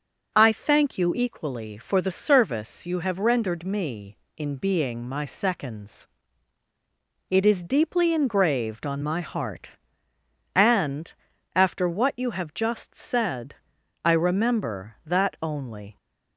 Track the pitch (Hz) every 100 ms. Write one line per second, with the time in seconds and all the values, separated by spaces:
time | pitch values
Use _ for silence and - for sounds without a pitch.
0 | _ _ _ 214 220 220 - 302 294 -
1 | 175 226 247 - 151 120 110 104 - 190
2 | 185 - - 277 180 113 107 - 175 180
3 | 175 180 220 240 196 170 175 208 165 110
4 | 101 - _ - 147 139 196 185 135 117
5 | 120 135 147 - 196 180 131 110 101 -
6 | - _ _ _ _ _ _ _ _ _
7 | _ _ _ 185 196 190 175 285 320 359
8 | 339 320 269 202 175 135 110 110 143 139
9 | 147 170 160 175 120 87 - _ _ _
10 | _ _ _ _ _ 180 220 226 147 143
11 | 165 - _ _ _ 190 190 - 180 170
12 | 262 - 247 180 160 - 226 233 - -
13 | - 247 208 127 123 - _ _ _ _
14 | 156 165 175 190 233 233 131 98 104 -
15 | 151 180 196 - 160 151 127 107 101 -
16 | _ _ _